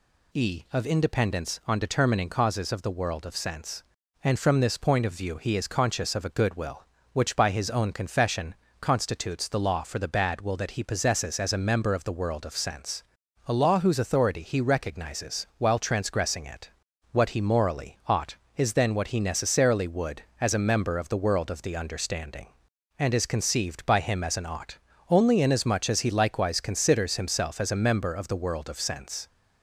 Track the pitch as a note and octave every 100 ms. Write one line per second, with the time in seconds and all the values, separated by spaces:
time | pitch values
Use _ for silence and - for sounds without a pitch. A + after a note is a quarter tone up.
0 | _ _ _ D3+ A2+ E2 - C3 A#2+ D#3+
1 | D3+ - G#2+ F2 D#2+ - - G#2+ G2+ -
2 | C3 G#2+ F2 - A2+ G2+ F2 G2+ G#2 F2+
3 | F2+ E2 F2+ - - D#2+ - - _ _
4 | _ _ C#3 B2+ D3+ C#3 A#2+ - - C3
5 | A2+ F2+ F#2 D#2+ A#2 G2+ - - B2 -
6 | F2 G#2 F#2+ - G#2 E2+ D2+ C2+ _ _
7 | _ B2+ A#2+ - G#2+ G2+ G2+ A#2+ G#2 -
8 | F#2 - A2+ - E2 - _ _ - B2+
9 | - - - E2+ - G#2+ G2 F2 - G#2+
10 | F#2 G#2 F#2 E2+ G2 F#2 G2 - - G2+
11 | B2+ G#2+ F2+ - F#2+ G2+ G2+ A#2 G#2+ F#2+
12 | - F2 F2 D2+ D#2 - - D#2 - -
13 | _ _ _ _ - A#2+ D3+ F#3+ F#3 C3+
14 | A#2 C#3 A#2 E2+ E2 C#3 A#2+ C3+ G#2 D#2+
15 | D#2 D2+ D#2 - - _ A#2 A#2 - A2
16 | F#2+ G#2+ F2 F2 C#2+ A#1+ - _ _ _
17 | _ A#2+ A#2 A#2 G2+ A#2 G2 D2 - -
18 | - F#2+ - - _ - B2+ C#3 A#2+ G#2
19 | G2 A#2 G2 F2 - - B2+ A2 F2 F2
20 | E2 D2 - _ A#2 G#2+ G#2 A2+ F2 E2+
21 | E2+ G2+ G#2 F#2+ E2 D#2+ F#2+ E2 D#2+ D#2+
22 | - E2+ D2+ - - _ _ _ _ -
23 | C#3 A#2 - A2+ - C3 F2+ - - G#2+
24 | G#2 F#2+ F2 F#2 E2+ D#2 - - _ _
25 | _ F3 A#3 A#3 C3+ C3 A#2+ G2 - A2
26 | B2 G#2 G#2+ - F2+ - - G2 - C#3+
27 | F#2 - F#2 - F2 - G2+ G2 A#2 G#2+
28 | F2+ E2 - F#2+ F2+ D#2+ D2+ - - C#2+
29 | - - - _ _ _